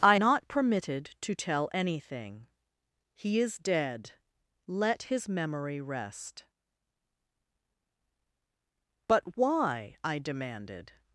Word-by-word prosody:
"I 205 Hz, +1 st, +12 dB
not 245 Hz, +8 st, +5 dB
permitted 190 Hz, -, 0 dB
to 205 Hz, -, -2 dB
tell 150 Hz, -4 st, -1 dB
anything. 135 Hz, -, -4 dB, 0.7 s
He 210 Hz, +2 st, 0 dB
is 235 Hz, -2 st, +1 dB
dead 150 Hz, -, -1 dB, 0.6 s
let 215 Hz, +7 st, 0 dB
his 255 Hz, -4 st, -1 dB
memory 150 Hz, -6 st, -3 dB
rest." 130 Hz, -7 st, -8 dB, 2.6 s
"But 220 Hz, -5 st, +4 dB
why?" 255 Hz, -, +2 dB
I 155 Hz, -1 st, -1 dB
demanded. 120 Hz, -, -8 dB
160 Hz, 90 wpm, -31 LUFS, 135-215 Hz, 2.6 s, I